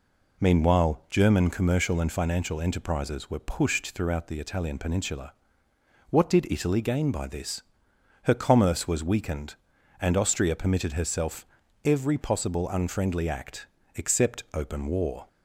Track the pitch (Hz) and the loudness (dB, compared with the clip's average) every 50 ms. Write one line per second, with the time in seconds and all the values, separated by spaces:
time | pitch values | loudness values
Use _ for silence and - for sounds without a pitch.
0 | _ _ _ _ _ _ _ _ 98 92 90 82 78 85 90 90 85 80 76 - | _ _ _ _ _ _ _ _ 4 4 4 6 6 6 4 4 4 2 -2 -4
1 | _ _ - 101 101 107 107 95 90 87 - - 92 87 90 90 - - 90 85 | _ _ 2 4 4 6 6 4 4 2 2 0 0 2 2 2 0 0 0 0
2 | 85 80 - 95 85 85 85 90 87 - 80 78 82 90 87 92 - - 85 73 | 0 0 0 -2 -2 0 0 -2 -2 -4 -6 -2 -2 -4 -4 -4 -4 -4 -4 -4
3 | 69 69 73 67 - _ 78 76 _ - - - 156 - - - - - - - | -4 -6 -8 -10 -8 _ -10 -8 _ -10 -4 -2 -2 0 0 -4 -6 -8 -6 -4
4 | 90 85 85 82 - - 80 76 73 - - 95 87 78 71 67 - 82 82 95 | -2 0 -2 -2 -4 -6 -10 -10 -8 -6 -6 -4 -4 -4 -6 -6 -4 -2 -2 -2
5 | - - - 69 65 64 _ _ _ _ _ _ _ _ _ _ _ _ _ _ | -2 -4 -8 -8 -10 -16 _ _ _ _ _ _ _ _ _ _ _ _ _ _
6 | _ _ - 147 175 - - 180 - - - - - 90 92 117 110 117 120 143 | _ _ 2 2 2 4 2 2 2 2 -4 -2 0 0 0 0 0 -2 -2 0
7 | 156 147 104 76 69 67 - 73 - - - - _ _ _ _ _ _ _ _ | -2 -2 -2 -4 -6 -8 -10 -10 -10 -10 -12 -12 _ _ _ _ _ _ _ _
8 | _ _ _ _ _ - 120 - - - 127 120 101 90 82 - - - 85 78 | _ _ _ _ _ 0 0 2 4 6 6 8 8 6 4 0 -2 -2 -2 -2
9 | 80 82 104 107 - - 78 71 73 73 - _ _ _ _ _ _ _ _ _ | 0 0 0 0 -2 -4 -8 -8 -8 -12 -16 _ _ _ _ _ _ _ _ _
10 | 95 92 90 98 104 - - - 104 82 80 - - 95 92 90 - 85 73 90 | 0 2 2 2 2 0 2 2 2 2 2 0 0 0 0 2 0 -2 -2 -2
11 | 85 - - 90 80 78 - - - _ _ _ _ _ _ _ _ 143 147 139 | -4 -2 -2 -4 -4 -4 -6 -10 -18 _ _ _ _ _ _ _ _ 0 0 2
12 | 131 143 151 143 - - 110 - - 101 87 87 90 - 95 92 90 85 - 104 | 2 -2 -2 -2 0 -2 -2 -2 -2 -2 -2 -2 -2 -2 -2 -2 -2 -2 -2 -2
13 | 95 95 87 85 82 82 71 65 - - - - - _ _ _ _ _ _ - | -2 -2 0 -2 -2 -2 -4 -6 -8 -14 -16 -18 -18 _ _ _ _ _ _ -6
14 | - - - - 123 120 - - - _ - 80 71 - 73 73 69 73 85 92 | -2 -2 2 2 2 2 0 -8 -16 _ -6 -6 -4 -4 -6 -6 -4 -2 -2 0
15 | 87 71 60 62 - _ _ _ | 0 -2 -4 -8 -16 _ _ _